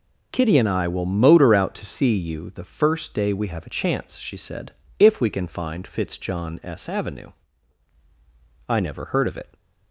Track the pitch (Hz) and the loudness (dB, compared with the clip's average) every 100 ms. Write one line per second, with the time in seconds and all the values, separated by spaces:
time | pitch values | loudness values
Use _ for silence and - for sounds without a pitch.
0 | _ _ _ - 247 151 110 92 87 90 | _ _ _ 0 4 4 4 2 0 -2
1 | 90 101 127 170 131 104 92 - - - | -2 4 6 8 8 6 2 -4 -16 -2
2 | 131 104 82 80 90 - 90 - 151 156 | 0 0 -2 -6 -8 -12 -14 -2 0 0
3 | - - 104 98 101 85 - - 185 127 | -6 -2 -2 -2 -4 -6 -10 -4 -2 -4
4 | - - - 98 - - - _ _ - | -8 -14 -12 -12 -10 -10 -12 _ _ 4
5 | 214 - 113 101 90 - 80 85 90 - | 4 4 -2 0 -4 -4 -6 -6 -8 -6
6 | 98 - - 87 82 82 - 82 - 202 | -6 -6 -6 -4 -4 -8 -10 -10 -6 -6
7 | 123 64 50 _ _ _ _ _ _ _ | -6 -8 -16 _ _ _ _ _ _ _
8 | _ _ _ _ _ _ - 113 85 73 | _ _ _ _ _ _ -2 0 0 -6
9 | - 135 113 - - _ _ _ _ | -4 0 0 -4 -14 _ _ _ _